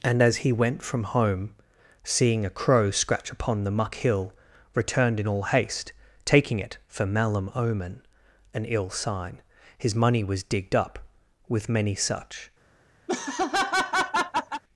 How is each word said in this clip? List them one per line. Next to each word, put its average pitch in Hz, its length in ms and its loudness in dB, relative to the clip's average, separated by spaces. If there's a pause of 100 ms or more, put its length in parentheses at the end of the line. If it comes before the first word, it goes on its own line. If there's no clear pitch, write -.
And 120 200 4
as 120 140 6
he 131 140 0
went 117 300 0
from 117 220 -4
home, 101 500 0 (500)
seeing 113 400 2
a 95 60 -2
crow 113 400 2
scratch - 400 -2
upon 104 360 -2
the 98 60 0
muck 107 240 -2
hill, 98 380 0 (400)
returned 117 460 2
in 104 80 0
all 101 160 0
haste, - 480 -2 (320)
taking 139 360 4
it - 180 -10 (100)
for - 180 -4
malum 104 480 0
omen, 110 480 -4 (520)
an 110 120 -2
ill 101 240 -2
sign, 92 520 -6 (360)
his 107 180 -2
money 117 280 4
was 95 200 -2
digged 98 320 -2
up; - 240 0 (480)
with 113 220 -2
many 104 260 0
such. - 540 -8 (2250)